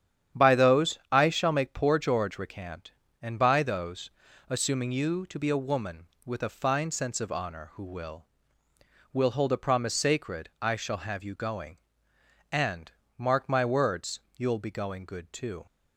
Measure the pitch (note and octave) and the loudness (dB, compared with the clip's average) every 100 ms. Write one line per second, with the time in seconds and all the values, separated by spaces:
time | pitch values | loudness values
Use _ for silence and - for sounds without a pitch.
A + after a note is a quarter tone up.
0 | _ _ _ A#2+ C3+ B2+ B2+ C3+ D#3+ - | _ _ _ 6 8 10 8 8 4 -4
1 | _ C3+ D#3 - E3+ D3 C3 - C#3+ D#3 | _ 4 4 2 0 0 -2 0 2 2
2 | D3 A#2+ G2+ - F#2+ - F2+ D#2+ - _ | 2 0 0 -6 -12 -10 -12 -12 -16 _
3 | _ _ A#2 A2+ B2 C#3+ C#3 F#2+ F2 F2+ | _ _ -10 2 4 4 2 -4 -6 -10
4 | - _ - - _ C3 - C3+ B2 B2+ | -16 _ -20 -20 _ -4 -2 -2 -2 -2
5 | D3+ F3 F#3 D3 D3 C#3+ C3 C#3+ G2 E2 | -2 -2 -6 -4 -2 -2 0 -2 -2 -10
6 | F2+ _ - A#2+ A2+ - C3 C#3 D#3+ - | -20 _ -8 -6 -6 -2 0 0 -2 -4
7 | B2+ - G#2+ F2+ F2+ D#2+ E2+ - F#2 F#2 | -6 -4 -4 -4 -6 -10 -14 -12 -10 -8
8 | D#2+ E2 _ _ _ _ _ _ _ _ | -10 -12 _ _ _ _ _ _ _ _
9 | _ C3 C3 C3 C#3 B2+ - B2+ A#2 - | _ 0 2 2 2 2 2 2 2 0
10 | C#3+ D3+ - E2+ - _ A2 A2+ - G#2 | 2 0 -2 -10 -12 _ -4 -2 -4 -6
11 | - G2+ G2+ G2 A2+ G#2 D2+ - _ _ | -6 -8 -8 -6 -6 -6 -10 -16 _ _
12 | _ _ _ _ _ D3+ C3 E2+ E2+ _ | _ _ _ _ _ -4 -2 -4 -14 _
13 | _ - A#2+ C3 - C3 B2 C3+ B2+ F2 | _ -4 0 0 2 2 2 2 2 0
14 | - - _ - B2 A2+ G#2+ G#2 G2+ F#2+ | -8 -12 _ -4 -2 -2 -4 -6 -6 -6
15 | F#2 F#2 E2+ - A#2+ F2 - _ _ | -10 -12 -12 -10 -8 -8 -12 _ _